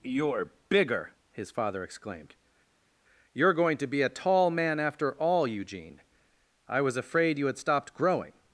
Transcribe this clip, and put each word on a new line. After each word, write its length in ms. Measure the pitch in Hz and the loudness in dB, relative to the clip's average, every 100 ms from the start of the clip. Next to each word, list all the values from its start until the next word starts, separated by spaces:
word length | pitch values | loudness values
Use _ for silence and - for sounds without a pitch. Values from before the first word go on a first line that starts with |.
"You're 480 | 131 131 151 117 87 _ _ | -2 -2 0 -2 -4 _ _
bigger," 440 | 202 151 107 78 _ _ | 4 4 0 -4 _ _
his 200 | - 98 | -12 -8
father 320 | - 107 95 | -2 -2 -4
exclaimed. 520 | 90 - 107 85 76 - _ _ _ _ _ _ _ _ _ | -8 -10 -12 -12 -16 -20 _ _ _ _ _ _ _ _ _
"You're 200 | 120 180 | 2 2
going 240 | 165 170 151 | 4 2 0
to 80 | 135 | -2
be 160 | 143 | 0
a 60 | 131 | 0
tall 420 | - 180 185 180 | 0 2 4 4
man 300 | 170 165 151 | 2 -2 0
after 320 | 151 - 143 | -2 -2 -4
all, 340 | - 160 180 135 | 0 0 2 0
Eugene. 560 | 107 95 95 80 - _ _ _ _ _ _ - | -4 -8 -12 -14 -20 _ _ _ _ _ _ -4
I 120 | 127 | 0
was 160 | 139 123 | 0 -2
afraid 420 | - 165 165 143 | -2 2 2 2
you 80 | 139 | -2
had 120 | - | -2
stopped 360 | - 143 - | 0 0 -2
growing." 380 | - 175 156 87 _ _ | -2 0 0 -4 _ _